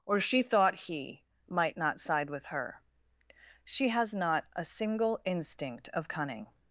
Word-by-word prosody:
"Or 205 +1 +3
she 255 +6 +7
thought 210 -6 +5
he 160 -7 -9 0.3
might 170 -2 +1
not 155 -3 0
side 150 -3 0
with 145 -1 -8
her?" - - -6 0.8
"She 275 - +3
has 230 -2 +1
not 165 -5 +1
a 175 - -5
single 220 +4 0
instinct 150 -8 -2
of 165 -2 -5
cunning. 150 +8 -5
180 Hz, 150 wpm, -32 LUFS, 155-220 Hz, 0.8 s, she